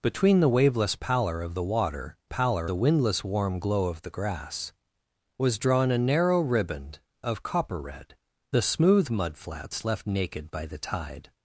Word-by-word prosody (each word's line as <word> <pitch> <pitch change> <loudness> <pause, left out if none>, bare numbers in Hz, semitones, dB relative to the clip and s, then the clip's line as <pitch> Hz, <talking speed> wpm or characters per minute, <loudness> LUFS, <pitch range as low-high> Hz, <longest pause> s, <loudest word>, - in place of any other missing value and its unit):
Between 195 -1 +4
the 155 -5 +6
waveless 120 -5 +4
pallor 115 -10 -1
of 85 0 -7
the 90 0 -3
water 85 - -3
pallor 115 -10 -1
the 90 - -3
windless 120 - +3
warm 100 -2 -2
glow 100 -1 0
of 85 -1 -7
the - - -10
grass 100 -4 -6 0.7
was 130 -5 +1
drawn 130 +1 +3
a 120 - +2
narrow 170 +9 +3
riband 85 - -2 0.2
of - - -4
copper - - -3
red - - -14 0.4
the - - +3
smooth 190 -3 +4
mud 85 -9 -2
flats - - -8
left 110 -1 -3
naked 90 -6 -4
by 80 0 -7
the - - -11
tide. - - -7
105 Hz, 170 wpm, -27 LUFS, 90-130 Hz, 0.7 s, the